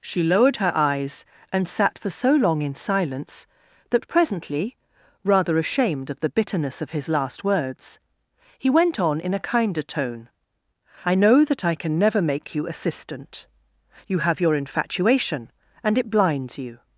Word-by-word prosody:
She 175 - -2
lowered 200 +12 +5
her 190 -3 +1
eyes 140 -2 0 0.3
and 190 -2 0
sat 200 +2 +1
for 200 - -4
so 255 - +2
long 165 - +2
in 140 -1 -4
silence 150 -4 -3 0.5
that 240 - +1
presently, 200 - 0 0.5
rather 190 -5 +3
ashamed 160 - 0
of 145 - -7
the 155 - -1
bitterness 175 -11 -1
of 155 - -5
his 150 -3 -5
last 150 0 -2
words, 175 -10 -2 0.6
he 265 - 0
went 330 0 +4
on 160 -3 +1
in 180 +3 -2
a - - -2
kinder 210 -9 0
tone: 125 -6 -5 0.8
"I 180 +1 +3
know 215 +9 +7
that 285 -10 -1
I 170 -1 +2
can 160 0 -3
never 215 +1 +3
make 150 -1 -3
you 150 +2 -2
assistant. 165 - -6 0.6
You 185 -3 -1
have 170 +2 0
your 165 -3 +4
infatuation 155 - 0 0.3
and 215 +2 +2
it 245 -3 0
blinds 155 - +1
you. 120 -3 -9
170 Hz, 165 wpm, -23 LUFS, 150-210 Hz, 0.8 s, know